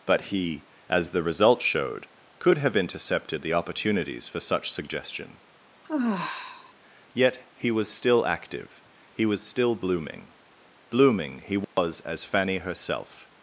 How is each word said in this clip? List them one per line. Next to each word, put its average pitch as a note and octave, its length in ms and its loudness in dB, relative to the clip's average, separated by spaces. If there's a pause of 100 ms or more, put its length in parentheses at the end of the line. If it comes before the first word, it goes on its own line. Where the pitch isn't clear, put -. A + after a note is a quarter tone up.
But F#2 160 2
he, F2 440 -4 (240)
as F2 220 0
the F2 120 0
result G#2 380 4
showed, B1 460 -4 (320)
could F3+ 180 4
have C3+ 180 0
intercepted F2 680 -2
the D#2+ 120 -2
opportunities E2+ 760 -2
for E2+ 120 -8
such - 320 -2
suggestion. - 640 -10 (1700)
Yet B2 420 2
he - 160 -2
was A2 200 0
still A#2+ 360 4
active; - 560 -6 (320)
he A2 120 0
was G#2 200 0
still A#2+ 300 0
blooming. F2+ 580 -4 (560)
Blooming G#2 500 4
he G2+ 180 -2
was F2 440 0
as E2 220 -4
Fanny F#2+ 340 0
herself. E2+ 720 -4 (160)